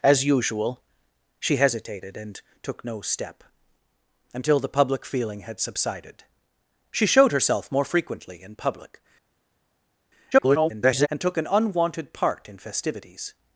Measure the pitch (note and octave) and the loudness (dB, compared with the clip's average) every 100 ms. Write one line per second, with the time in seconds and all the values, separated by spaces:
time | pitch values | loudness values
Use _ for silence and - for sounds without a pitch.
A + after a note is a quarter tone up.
0 | C3+ C#3 C#3 C#3 A#2 G#2+ A2 B2+ _ _ | 6 4 4 2 0 -2 -4 -6 _ _
1 | _ _ _ _ - C3 C#3 A2+ - G2+ | _ _ _ _ -4 2 2 2 -8 -12
2 | F#2+ G#2+ G#2+ G2 _ _ - - A#2+ A2 | -10 -12 -12 -14 _ _ -10 -8 -10 -8
3 | - - F2+ - _ _ _ _ _ _ | -6 -6 -6 -10 _ _ _ _ _ _
4 | _ _ _ B2+ D3+ D3 B2+ C#3 C3 C3+ | _ _ _ -6 2 2 2 2 2 0
5 | - C3 A2+ G#2 F#2 G#2+ - G#2 A#2 F#2+ | -4 -4 -4 -6 -12 -8 -6 -4 -6 -6
6 | - - _ _ _ _ _ _ _ - | -12 -20 _ _ _ _ _ _ _ -2
7 | G#3 C4 C4+ C#3+ - A2 - C3+ C#3 F3 | 4 6 6 4 0 0 0 -2 0 -2
8 | - A2 - F2+ F#2+ G#2+ C#3+ - D#2+ - | -2 -12 -10 -16 -16 -4 -4 -4 -18 -20
9 | _ _ _ _ _ _ _ _ _ _ | _ _ _ _ _ _ _ _ _ _
10 | _ _ _ C4 - D3+ D#3 A2 B2+ B2+ | _ _ _ 2 4 4 2 2 2 4
11 | C#3+ D3+ F3+ F3+ D3+ G3+ A3 E3+ E3+ D#3+ | 2 2 -2 -2 0 2 2 0 0 -2
12 | D3 - D#3 F2+ - F#2+ A2 - D#3 A2 | -10 -2 -2 -2 -12 -14 -8 -4 -4 -6
13 | F#2 F2+ - _ _ | -14 -16 -16 _ _